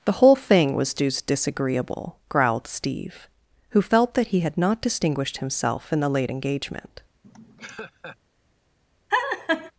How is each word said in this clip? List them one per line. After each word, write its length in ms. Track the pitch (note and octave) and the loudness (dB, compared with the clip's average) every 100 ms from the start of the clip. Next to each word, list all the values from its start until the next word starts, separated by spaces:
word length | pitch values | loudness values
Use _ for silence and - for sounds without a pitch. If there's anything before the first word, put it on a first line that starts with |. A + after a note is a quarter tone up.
"The 80 | - | -2
whole 220 | F#3+ C4 | 6 8
thing 380 | C4+ - F#3+ C#3 | 6 4 4 4
was 220 | C3+ C3+ | 0 -4
deuced 320 | - C#3 C3 - | 0 -2 -2 -4
disagreeable," 880 | C#3 - - C3+ B2+ - - - - _ | -2 -2 -4 -2 -2 -4 -8 -10 -14 _
growled 380 | D3 B2 A2+ | 2 2 0
Steve, 640 | - - C#3 B2+ - - - _ _ _ _ | -6 -8 -6 -6 -10 -16 -20 _ _ _ _
who 140 | G#3 | -2
felt 320 | - A3+ A#3+ | 4 2 4
that 120 | - A3+ | 0 0
he 120 | F#3 | 0
had 180 | E3 D#3+ | 0 0
not 240 | F3+ A3+ | 0 0
distinguished 560 | A#3+ - E3 C#3 C#3 - | -4 -2 -2 -2 -4 -6
himself 560 | C3 - A#2+ - - | -6 -2 -2 -4 -2
in 60 | D#3 | -2
the 100 | C#3+ | 0
late 220 | C#3 B2+ | -2 -2
engagement. 680 | C3 C3+ C#3 - - - - _ _ - - - - - - G#3 _ E3 - _ _ _ _ _ _ _ _ _ A#4 C5+ - - D#4+ - | -4 -4 -4 -6 -12 -14 -20 _ _ -20 -20 -20 -20 -18 -16 -18 _ -20 -20 _ _ _ _ _ _ _ _ _ -2 -2 -8 -4 -4 -4